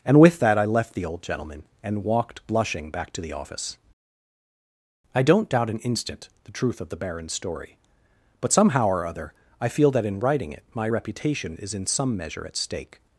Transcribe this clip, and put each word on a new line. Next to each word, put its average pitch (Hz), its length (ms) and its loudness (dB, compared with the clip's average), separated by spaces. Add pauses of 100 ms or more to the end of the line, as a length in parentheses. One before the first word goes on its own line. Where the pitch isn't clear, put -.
And 135 160 8
with 170 200 10
that 107 180 4
I 104 80 2
left 110 280 -2
the 90 120 -6
old 85 160 -8
gentleman 76 420 -10 (200)
and 104 200 -4
walked 113 440 -4
blushing 98 440 -2
back 87 220 -8
to - 80 -8
the 78 120 -10
office. - 440 -10 (1400)
I 131 100 2
don't 190 260 4
doubt 117 200 0
an 110 100 -6
instant - 500 -8 (160)
the 107 60 -20
truth 117 300 -4
of 85 80 -10
the 85 80 -10
Baron's 82 360 -8
story, 78 460 -10 (640)
but - 120 -2
somehow 139 360 6
or 90 180 0
other 82 280 -10 (260)
I 120 80 -2
feel 147 240 4
that 117 140 2
in 98 140 -4
writing 120 320 -2
it - 120 -16 (100)
my 110 140 -4
reputation 110 720 -4
is 101 160 -10
in 95 140 -6
some 131 300 -2
measure 82 280 -8
at 80 120 -12
stake. - 440 -10 (180)